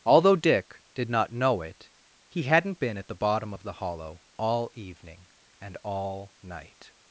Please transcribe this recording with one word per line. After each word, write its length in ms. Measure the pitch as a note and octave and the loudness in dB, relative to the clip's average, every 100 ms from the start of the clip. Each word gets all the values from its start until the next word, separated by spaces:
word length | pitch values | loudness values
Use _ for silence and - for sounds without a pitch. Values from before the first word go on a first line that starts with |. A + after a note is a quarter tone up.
Although 300 | A2+ D3 F#3 | 8 8 8
Dick 460 | F#3+ E3 A2 - - _ | 4 4 2 0 -20 _
did 160 | - A#2 | -8 -2
not 220 | A#2 G#2+ | 0 -2
know 300 | A#2+ C3 G#2 | 0 0 0
it, 280 | D#2+ - - _ _ _ _ | -4 -12 -20 _ _ _ _
he 140 | F3 | -6
hadn't 360 | C3 D#3+ F#3+ F#3 | 2 2 2 -4
been 180 | B2 G2+ | -4 -4
at 100 | - | -10
the 80 | |
bottom 380 | F#2+ G#2 G#2+ G#2+ | -2 0 0 -2
of 120 | G2 | -10
the 100 | G2 | -10
hollow 480 | - F#2 E2+ D#2+ E2+ _ - | -8 -8 -6 -10 -14 _ -4
all 340 | A2 A#2 A#2 | -2 0 -4
evening 520 | - G2 F2 E2+ E2+ F2 _ _ _ | -10 -14 -14 -20 -20 -20 _ _ _
and 160 | G2+ F2+ | -16 -12
all 500 | G#2 G2 G2 G2 G2 _ | -8 -6 -6 -8 -12 _
night. 500 | F#2 E2+ D#2+ _ - _ _ | -14 -14 -16 _ -20 _ _